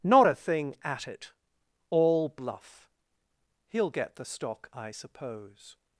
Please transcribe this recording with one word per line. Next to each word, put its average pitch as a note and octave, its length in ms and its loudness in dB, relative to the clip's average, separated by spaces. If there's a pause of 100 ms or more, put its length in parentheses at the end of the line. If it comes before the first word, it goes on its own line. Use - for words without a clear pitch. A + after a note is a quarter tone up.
Not A#3 240 8
a D3 100 4
thing D3+ 480 -4
at C#3+ 240 -6
it! - 240 -16 (580)
All D#3+ 400 4
bluff. - 600 -12 (760)
He'll G#3 240 -2
get - 240 -6
the B2+ 100 -12
stock, - 460 -8
I A2 200 -12
suppose. G#2+ 840 -14 (240)